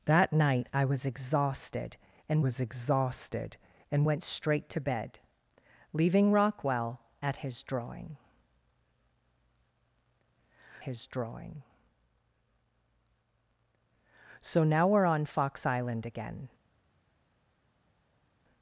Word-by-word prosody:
That 160 +2 +5
night 140 -6 +3
I 140 0 +3
was 135 0 -1
exhausted 135 - -2 0.3
and 155 0 +2
was 130 -5 0
exhausted 130 +1 -2 0.3
and 145 0 +3
went 150 -1 +1
straight 150 -1 0
to 165 - -3
bed, 130 -6 -4 0.7
leaving 190 +6 +5
Rockwell 135 - +1 0.2
at 140 0 -2
his 130 -4 -8
drawing 135 +5 -7 2.6
his 130 0 -10
drawing. 130 +5 -8 2.8
So 170 - +2
now 155 +3 +5
we're 200 -2 +6
on 155 -2 +2
Fox 140 -2 -2
Island 120 -2 -2
again. 115 +3 -10
140 Hz, 85 wpm, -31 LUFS, 125-155 Hz, 2.8 s, we're